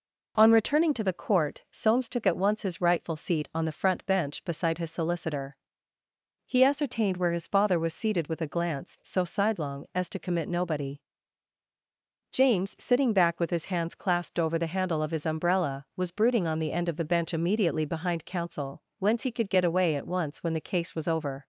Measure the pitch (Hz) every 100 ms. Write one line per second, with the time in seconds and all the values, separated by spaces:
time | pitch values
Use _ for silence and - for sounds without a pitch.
0 | _ _ _ - 220 226 - 302 330 285
1 | 196 - - 190 147 - _ - 220 240
2 | 247 240 196 165 196 214 196 - 175 175
3 | - 156 - 160 - 165 160 - 190 180
4 | - 190 147 - - 165 165 165 165 -
5 | 165 175 160 147 139 - _ _ _ _
6 | _ _ _ _ _ 247 262 285 285 -
7 | 208 185 175 170 - 196 208 175 165 -
8 | 220 185 156 160 151 170 170 143 - -
9 | - 196 175 - 208 202 143 139 - 180
10 | 180 185 - 170 151 175 175 151 139 135
11 | _ _ _ _ _ _ _ _ _ _
12 | _ _ _ - 262 190 190 - - 247
13 | 262 196 170 - 170 170 - 180 170 -
14 | 202 175 170 - 160 160 165 190 185 156
15 | 151 160 165 156 175 185 151 139 - -
16 | 180 - 226 240 170 160 160 175 175 160
17 | 156 170 165 160 170 214 175 156 151 160
18 | 175 170 - 180 170 - 139 160 _ _
19 | 196 233 262 - 208 185 175 175 180 147
20 | 113 180 151 - 170 160 - 180 170 165
21 | 156 165 147 135